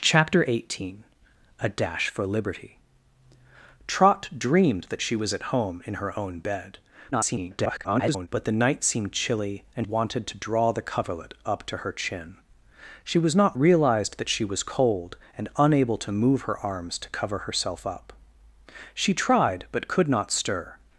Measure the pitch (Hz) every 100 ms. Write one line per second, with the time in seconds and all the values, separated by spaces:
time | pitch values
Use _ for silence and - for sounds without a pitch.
0 | - 160 160 180 143 117 - - 95 101
1 | - _ _ _ _ _ 110 - 98 80
2 | - - 98 107 104 85 - _ _ _
3 | _ _ _ - _ - - _ - -
4 | 190 202 - 139 123 175 180 98 - -
5 | - 113 104 98 - 131 101 87 104 95
6 | 98 107 98 87 104 98 95 - _ -
7 | - 123 107 117 90 - 104 - - 110
8 | - 101 87 117 - 110 120 147 - 120
9 | 101 - - 110 101 98 _ - 107 110
10 | 113 127 107 101 - 113 113 110 - -
11 | 107 85 - - - 101 - 101 101 -
12 | - 92 82 98 _ - _ - - -
13 | - 175 165 180 202 127 160 170 143 110
14 | 98 - 120 - 107 95 - - 127 95
15 | 87 - - - 107 - 147 147 123 107
16 | - 104 123 135 - 101 101 92 87 -
17 | - - 104 101 - - 101 87 98 90
18 | - - - _ - _ - - - -
19 | - 175 - 247 123 92 - 123 - -
20 | 160 117 98 - - 92 - - _